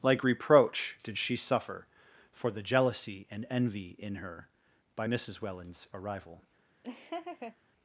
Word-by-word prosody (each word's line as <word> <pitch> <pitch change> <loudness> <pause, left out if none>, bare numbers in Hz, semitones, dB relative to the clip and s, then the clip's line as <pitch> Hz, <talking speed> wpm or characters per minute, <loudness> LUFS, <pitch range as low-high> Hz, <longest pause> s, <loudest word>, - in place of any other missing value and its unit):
Like 130 0 +5
reproach 125 -3 +6
did - - -8
she - - +1
suffer - - -1 0.4
for 120 - -3
the 110 +1 -9
jealousy 115 -4 +1
and 105 +3 -9
envy 105 -8 -2
in 100 -1 -8
her 85 -4 -12 0.5
by 110 0 -4
Missus 115 -4 -3
Welland's 90 -4 -10
arrival. 100 -1 -10
105 Hz, 120 wpm, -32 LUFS, 95-120 Hz, 0.5 s, reproach